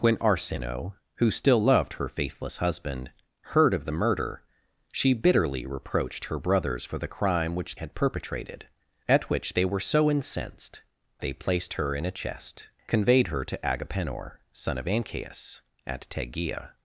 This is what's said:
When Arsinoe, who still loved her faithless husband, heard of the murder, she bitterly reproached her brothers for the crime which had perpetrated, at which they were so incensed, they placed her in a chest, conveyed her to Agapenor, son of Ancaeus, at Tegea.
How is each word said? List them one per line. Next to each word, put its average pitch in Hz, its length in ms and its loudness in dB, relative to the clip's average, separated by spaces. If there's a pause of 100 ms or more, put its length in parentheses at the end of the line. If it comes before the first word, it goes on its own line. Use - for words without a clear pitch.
When 113 160 4
Arsinoe, 73 760 0 (220)
who 117 120 4
still 120 320 4
loved 104 320 4
her 65 160 -4
faithless - 480 -4
husband, 69 540 -2 (300)
heard 151 300 4
of 80 140 -2
the 76 60 -4
murder, 78 500 0 (500)
she - 220 2
bitterly 85 540 2
reproached 67 580 -2
her 76 140 -4
brothers 76 440 0
for - 140 -6
the 76 100 -4
crime 85 460 0
which 87 220 -4
had - 200 -10
perpetrated, - 720 -4 (400)
at 139 240 2
which - 220 0
they 92 120 4
were 92 160 0
so 151 300 4
incensed, - 720 -2 (400)
they 71 100 -2
placed - 420 0
her 71 200 -2
in 71 100 -2
a 90 80 0
chest, - 560 -6 (200)
conveyed 117 400 4
her 69 160 -2
to - 160 -6
Agapenor, 65 760 -4 (160)
son - 240 -2
of 67 80 -6
Ancaeus, - 760 -4 (260)
at 64 240 -8
Tegea. 65 600 -4 (140)